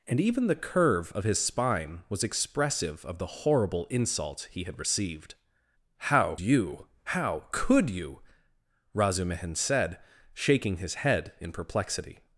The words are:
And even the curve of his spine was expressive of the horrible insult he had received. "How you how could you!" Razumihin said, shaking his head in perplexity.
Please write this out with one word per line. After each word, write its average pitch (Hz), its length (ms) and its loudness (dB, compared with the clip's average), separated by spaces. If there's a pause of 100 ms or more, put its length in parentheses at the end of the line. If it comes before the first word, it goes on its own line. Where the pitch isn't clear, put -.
And 120 120 2
even 240 280 2
the 175 80 4
curve 117 580 2
of 98 100 -4
his 104 160 2
spine 85 680 -2
was 101 140 -2
expressive 110 800 -2
of 87 120 -8
the - 280 -8
horrible 101 420 4
insult 98 640 -2
he 92 120 -8
had 76 160 -10
received. 82 560 -4 (640)
"How 95 420 2
you 92 480 0 (200)
how 104 440 -4
could 247 380 4
you!" 82 320 -8 (720)
Razumihin 90 640 0
said, 107 440 -2 (320)
shaking 113 460 2
his 85 160 -8
head 113 460 -2
in 85 120 -10
perplexity. - 680 -6 (180)